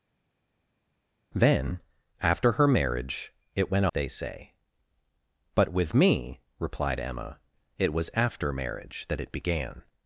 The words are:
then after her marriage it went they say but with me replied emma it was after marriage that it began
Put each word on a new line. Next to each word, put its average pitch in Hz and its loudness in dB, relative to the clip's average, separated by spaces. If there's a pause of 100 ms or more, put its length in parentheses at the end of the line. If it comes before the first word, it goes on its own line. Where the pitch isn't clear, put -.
(1300)
then 98 2 (400)
after 90 2
her 147 4
marriage 65 0 (220)
it 98 0
went 98 2
they 71 -2
say - -6 (1000)
but 95 2
with 87 0
me 110 2 (200)
replied 67 -2
emma 60 -8 (380)
it 90 2
was 80 0
after 113 0
marriage 58 -8
that 73 -4
it - -8
began 73 -4 (220)